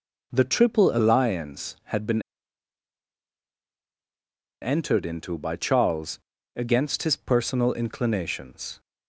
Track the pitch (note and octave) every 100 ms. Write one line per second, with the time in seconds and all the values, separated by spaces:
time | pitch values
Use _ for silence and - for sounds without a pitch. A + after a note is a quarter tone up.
0 | _ _ _ B2 B2+ - A#3 A3+ F3+ A#2+
1 | A2 B2 B2 F2+ D2 C#2+ - - - A2
2 | G#2+ A2+ - _ _ _ _ _ _ _
3 | _ _ _ _ _ _ _ _ _ _
4 | _ _ _ _ _ _ - D3+ - A2
5 | E2+ E2 F2 E2+ E2 E2+ - C3 G2+ D#2+
6 | D#2+ - _ _ _ B2+ A#2+ A#2+ C#3+ -
7 | E3 - - B2 - B2+ B2 - A#2 -
8 | A#2+ G#2 E2 - C2 - - - _ _